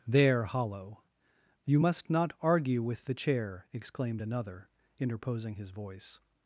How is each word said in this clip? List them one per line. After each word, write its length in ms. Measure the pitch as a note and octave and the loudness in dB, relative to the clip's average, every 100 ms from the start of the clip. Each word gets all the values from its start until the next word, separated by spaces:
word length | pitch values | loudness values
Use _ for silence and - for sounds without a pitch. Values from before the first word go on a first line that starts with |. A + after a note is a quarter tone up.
| - | 4
There 380 | C3+ C#3 B2 | 6 6 4
hollow" 580 | G#2 B2+ A#2 G2 G2 A2 _ _ _ _ _ _ | 0 -2 -4 -6 -12 -16 _ _ _ _ _ _
"You 140 | - D3 | 2 4
must 320 | E3+ E3 - | 6 2 0
not 240 | D#3+ E3+ - | 2 2 0
argue 420 | D#3+ E3+ C3 A#2+ | 2 4 4 0
with 220 | A#2 A#2 | 0 -4
the 100 | - | -6
Chair," 520 | B2+ - B2+ G#2 F#2 _ | -2 0 0 -2 -8 _
exclaimed 500 | A#2+ - - B2 A2 | -10 -10 -4 -4 -2
another 480 | G#2+ B2 G#2 F#2 - _ _ _ | -4 -4 -6 -12 -18 _ _ _
interposing 560 | B2+ A2+ - A#2 A2+ | -4 -2 -4 -4 -4
his 160 | G2+ G2 | -8 -10
voice. 480 | G2 G#2 F#2+ - - _ _ | -10 -10 -12 -14 -18 _ _